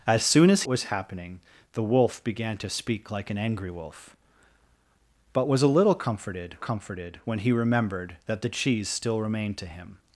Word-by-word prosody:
As 110 0 +4
soon 155 +9 +8
as 195 0 +5
was 125 -1 0
happening, 90 -2 -7 0.3
the 115 - -3
wolf 120 +2 +3
began 110 -2 -4
to 105 0 -8
speak 110 +1 -4
like 100 0 -7
an 105 - -4
angry 105 -4 -4
wolf, 80 -3 -14 1.2
but 130 0 +1
was 135 0 +3
a 145 - +7
little 185 +6 +6
comforted 95 -7 -7
comforted 95 -6 -8
when 110 -2 -4
he 125 +4 +1
remembered 110 -7 0
that 110 0 -5
the 120 - -2
cheese 110 -8 -1
still 115 -2 -1
remained 110 -2 -4
to 95 - -9
him. 90 +1 -16
110 Hz, 175 wpm, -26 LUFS, 95-120 Hz, 1.2 s, soon